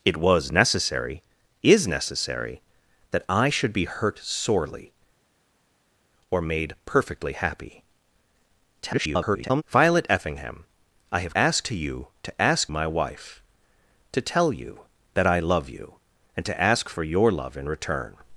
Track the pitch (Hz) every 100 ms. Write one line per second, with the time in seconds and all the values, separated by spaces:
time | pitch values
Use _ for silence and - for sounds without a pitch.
0 | 98 85 90 87 69 87 123 95 - 65
1 | 62 67 _ _ _ _ 127 214 120 71
2 | - 71 - 62 58 62 _ _ _ _
3 | _ 87 - 98 135 - 123 104 85 -
4 | 107 - - - - 101 71 - - _
5 | _ _ _ _ _ _ _ _ _ _
6 | _ _ _ 92 82 80 78 - - 139
7 | - - 73 - 82 76 - - _ _
8 | _ _ _ _ _ _ _ _ - -
9 | - 76 98 101 - 135 - 127 165 175
10 | - 95 - 73 60 64 - _ _ _
11 | _ 87 90 98 143 165 - 98 73 64
12 | - _ - - 117 165 - 78 80 80
13 | 71 - - - _ _ _ _ _ _
14 | _ - - 170 170 127 117 101 - _
15 | _ - 92 87 82 87 67 - - _
16 | _ _ _ - 85 - 98 117 - -
17 | 80 90 113 76 65 65 69 76 - 71
18 | 57 50 -